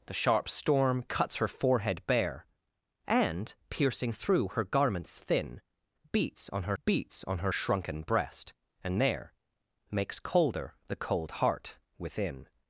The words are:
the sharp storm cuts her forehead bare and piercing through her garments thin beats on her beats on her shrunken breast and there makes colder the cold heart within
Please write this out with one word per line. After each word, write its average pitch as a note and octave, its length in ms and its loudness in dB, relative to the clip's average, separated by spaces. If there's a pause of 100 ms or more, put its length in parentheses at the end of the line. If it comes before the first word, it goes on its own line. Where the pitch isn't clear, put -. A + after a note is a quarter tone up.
the - 80 -10
sharp - 360 2
storm C3+ 540 2
cuts - 340 -2
her A2 100 2
forehead G#2+ 600 0
bare F2+ 380 0 (600)
and A2 460 0 (160)
piercing B2+ 420 0
through B2+ 380 2
her A2+ 140 -2
garments G#2+ 560 0
thin E2+ 420 -2 (500)
beats - 380 0
on G2 140 -2
her G2+ 200 0
beats - 400 0
on F#2+ 140 -2
her F#2+ 120 0
shrunken F2+ 520 -2
breast - 520 -2 (300)
and F#2 160 0
there A2 320 0 (580)
makes G2+ 300 -2
colder A2 540 0 (140)
the G2+ 80 -4
cold E2 360 -2
heart - 460 -2 (200)
within D#2+ 500 -4 (220)